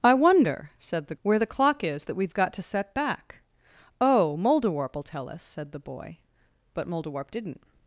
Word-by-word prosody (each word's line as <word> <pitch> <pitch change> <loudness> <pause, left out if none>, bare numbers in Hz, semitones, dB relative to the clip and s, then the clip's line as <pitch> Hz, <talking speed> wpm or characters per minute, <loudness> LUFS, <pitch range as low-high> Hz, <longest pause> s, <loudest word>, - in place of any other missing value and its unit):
"I 245 +1 +9
wonder," 300 - +5
said 165 -4 -5
the 160 - -9
"where 210 +1 +3
the 225 - +2
clock 275 -2 +2
is 150 -2 -3
that - - -6
we've 190 -2 -3
got 185 -2 +1
to 195 - -8
set 200 +2 -3
back?" 285 +2 -4 0.6
"Oh, 245 - +5
Mouldiwarp'll 175 - +1
tell 140 -4 -10
us," 165 0 -11
said 150 -1 -9
the 150 - -11
boy. - - -13 0.6
But - - -5
Mouldiwarp 155 -5 -6
didn't. 210 - -9
185 Hz, 185 wpm, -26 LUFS, 150-240 Hz, 0.6 s, I